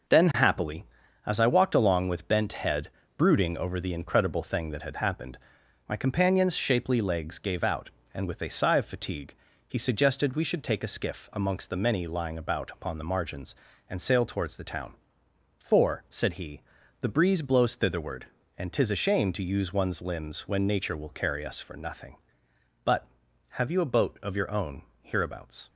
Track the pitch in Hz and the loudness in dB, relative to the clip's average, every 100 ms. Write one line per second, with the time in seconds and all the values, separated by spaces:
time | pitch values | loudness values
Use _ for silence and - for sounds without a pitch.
0 | _ 151 175 120 120 90 78 78 - _ | _ 6 6 6 2 4 -2 -4 -12 _
1 | _ _ - 104 117 170 185 143 107 90 | _ _ -4 2 4 4 4 4 4 4
2 | 92 87 - 107 107 - 87 76 76 _ | 2 -2 0 0 0 -4 -2 -2 -4 _
3 | _ - 175 127 87 82 87 90 90 85 | _ 0 4 4 2 0 -2 -2 -2 -4
4 | 82 120 90 82 - 90 80 73 69 71 | 2 2 2 -2 -2 -4 -2 -6 -8 -4
5 | 104 92 65 62 _ _ _ _ - - | -4 -4 -10 -14 _ _ _ _ -8 -4
6 | 131 147 180 190 185 - - 123 - 123 | -2 2 2 4 2 0 0 0 2 0
7 | 98 85 78 - 101 90 107 71 - _ | 2 -2 -4 -6 -4 -2 -2 -4 -8 _
8 | _ 98 95 82 80 - 151 165 113 - | _ -6 -6 -4 -2 0 2 2 0 -8
9 | - 78 - - _ _ _ 123 - 107 | -6 -6 -8 -18 _ _ _ -2 0 4
10 | 139 - 139 135 160 165 - 107 107 - | 2 4 0 0 -4 -4 -2 -2 0 -2
11 | 80 - - 107 98 92 - 92 113 104 | -4 -6 -8 -2 -2 -2 -4 0 0 0
12 | 85 85 82 80 80 78 - - 92 80 | -2 -4 -4 -6 -4 -4 -4 -8 -8 -6
13 | 80 92 82 71 67 - - _ _ 95 | -2 -2 -2 -8 -12 -16 -20 _ _ -6
14 | - 127 120 101 82 - 78 76 64 - | 2 2 2 -2 -4 -6 -8 -8 -10 -14
15 | _ _ _ _ _ _ - 202 95 73 | _ _ _ _ _ _ 2 4 4 0
16 | _ - 107 85 80 71 _ _ _ _ | _ -2 -2 -2 -10 -10 _ _ _ _
17 | 120 156 185 185 135 131 120 - 98 85 | -2 4 4 4 4 4 4 2 0 0
18 | 73 64 - _ _ - 92 - 113 98 | -6 -10 -14 _ _ -8 -4 0 2 2
19 | - 196 101 87 90 98 92 98 92 87 | 2 2 2 0 -2 0 0 0 0 -2
20 | 90 82 78 78 - 98 98 104 - 78 | -4 -4 -6 -10 -4 0 0 0 -2 -6
21 | 76 - 85 73 73 - - 69 80 - | -8 -4 -4 -4 -6 -8 -10 -10 -10 -10
22 | - - _ _ _ _ _ _ - 120 | -16 -20 _ _ _ _ _ _ -2 -2
23 | - _ _ _ _ - 123 180 151 117 | -4 _ _ _ _ -6 -2 0 2 2
24 | 98 - 101 98 95 104 80 69 - _ | 2 -2 -6 -4 -2 -2 -4 -8 -16 _
25 | - 104 82 53 50 - - | -4 -2 -2 -6 -14 -16 -16